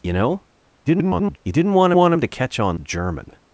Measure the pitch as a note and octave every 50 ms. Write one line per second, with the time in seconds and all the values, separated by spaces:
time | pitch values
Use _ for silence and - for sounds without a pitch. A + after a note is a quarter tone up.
0 | - F2 F2 F2+ G#2 C3 F3+ G3+ _ _ _ _ _ _ _ _ _ C#3+ E3 F3+
1 | D#3+ F#3+ F#3 F3 G3+ G3 - _ _ G2 F2+ D#3 E3+ G3+ G3 F#3 F#3 F3+ F3 F3
2 | F3 F3 E3+ E3 B2 A#2 - - B2+ B2+ - - G#2+ F#2+ E2+ E2 C#2+ - - F2
3 | F2 F2+ E2 C#2 - - - _ _ _